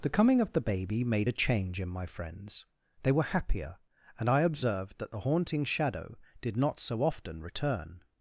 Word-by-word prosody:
The - - 0
coming 245 +4 +6
of 215 - -1
the 160 - +3
baby 105 +3 -1
made 110 -2 +1
a 125 - +3
change 95 -7 +1
in 90 - -4
my 90 0 -6
friends. 90 +5 -8 0.4
They 135 - +4
were 155 +2 +4
happier, - - -3 0.4
and 115 - -2
I 140 +5 +6
observed 120 - 0
that - - -8
the 110 -3 -7
haunting 155 - +1
shadow - - -1 0.3
did 120 -4 -3
not 140 +5 +1
so 115 0 +2
often 135 - -2
return. 90 - -4
115 Hz, 190 wpm, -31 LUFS, 95-145 Hz, 0.4 s, coming